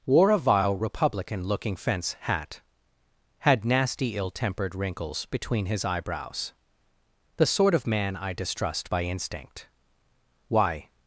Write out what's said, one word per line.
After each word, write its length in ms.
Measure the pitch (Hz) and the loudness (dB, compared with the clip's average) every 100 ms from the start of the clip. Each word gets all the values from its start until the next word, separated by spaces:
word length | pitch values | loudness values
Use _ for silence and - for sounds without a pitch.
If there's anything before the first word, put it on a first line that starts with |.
Wore 260 | - 143 196 | 6 6 6
a 60 | 208 | 6
vile 380 | 131 101 98 | 6 4 4
republican 680 | 98 107 - 151 101 87 101 | 0 -2 0 0 0 -4 -4
looking 320 | 90 104 113 | -2 -2 -2
fence 380 | 92 - 95 - - | -2 -2 -2 -4 -6
hat. 400 | - 90 76 - _ _ _ _ _ _ _ _ | -4 -4 -4 -16 _ _ _ _ _ _ _ _
Had 260 | 151 127 | 2 2
nasty 520 | 110 127 131 - 127 98 | 2 0 0 -2 -4 -2
ill 140 | 92 | -4
tempered 440 | - 110 92 95 | -2 -4 -2 -4
wrinkles 500 | 92 98 87 80 76 - | -2 -4 -4 -6 -6 -6
between 400 | 131 - 113 95 | -6 -2 -2 0
his 180 | 104 | -2
eyebrows. 680 | 98 87 90 80 67 - - _ _ _ _ _ _ _ _ - | -2 -4 -4 -6 -6 -8 -10 _ _ _ _ _ _ _ _ 0
The 80 | |
sort 280 | 160 - 196 | 0 4 4
of 140 | 170 - | 4 2
man 280 | 107 98 | 0 0
I 180 | 95 95 | -2 -6
distrust 580 | 92 90 - 87 - - | -4 -6 -2 -4 -4 -2
by 140 | 90 | -2
instinct." 640 | 87 92 - 80 65 - - _ _ _ _ _ _ _ _ | 0 -4 -6 -10 -12 -20 -20 _ _ _ _ _ _ _ _
"Why?" 420 | 110 95 78 - _ | 2 2 0 -10 _